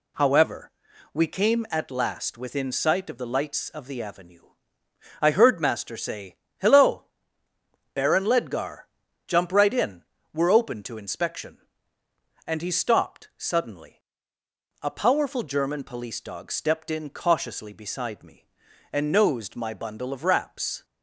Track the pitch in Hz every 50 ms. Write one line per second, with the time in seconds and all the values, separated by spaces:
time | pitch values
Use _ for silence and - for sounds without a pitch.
0 | _ _ _ - 147 135 139 151 160 107 98 - - - _ _ _ _ _ -
1 | - _ _ 147 165 160 - - 202 220 233 233 220 - 165 156 - - 131 127
2 | 123 107 90 - - - - 117 123 120 - 143 135 131 123 - - 156 165 190
3 | 185 175 131 120 127 117 123 135 151 151 - - - - - 156 127 131 139 120
4 | 110 104 98 - 90 87 87 85 _ _ _ _ _ _ _ _ _ _ _ _
5 | - - - - 156 151 139 160 220 254 208 170 156 139 120 - - - 117 -
6 | - 127 110 104 98 92 _ _ _ _ _ _ - 214 262 285 269 170 95 -
7 | _ _ _ _ _ _ _ _ _ _ _ _ _ _ _ _ _ _ _ 135
8 | 135 143 170 190 190 208 247 247 180 139 139 120 98 85 76 - - _ _ _
9 | _ _ _ _ _ - 175 170 180 175 185 202 208 208 233 254 180 107 92 87
10 | _ _ _ _ _ _ - 156 170 175 202 240 226 160 123 107 101 - 117 107
11 | 101 98 - _ 175 160 165 - - 95 82 _ _ _ _ _ _ _ _ _
12 | _ _ _ _ _ _ _ _ _ - 160 156 165 180 165 - - - 233 185
13 | - - _ - - _ _ _ - - 175 170 160 117 98 85 78 71 _ _
14 | _ _ _ _ _ _ _ _ _ _ _ _ _ _ _ _ - 147 - -
15 | - 226 277 302 294 254 - 262 190 135 139 143 139 139 147 147 131 - 127 120
16 | 120 117 113 - _ 107 92 87 101 - - - _ 151 160 156 _ - 156 156
17 | 156 143 _ - - 175 170 139 - 123 - - 110 104 101 87 107 - - 139
18 | 123 117 107 - - 82 67 _ _ _ _ _ _ _ _ _ _ _ - 147
19 | 151 151 160 208 214 180 139 117 104 - - 120 117 113 110 92 117 110 107 110
20 | 127 131 135 127 147 185 180 127 85 - _ - - - - - _ _ _ _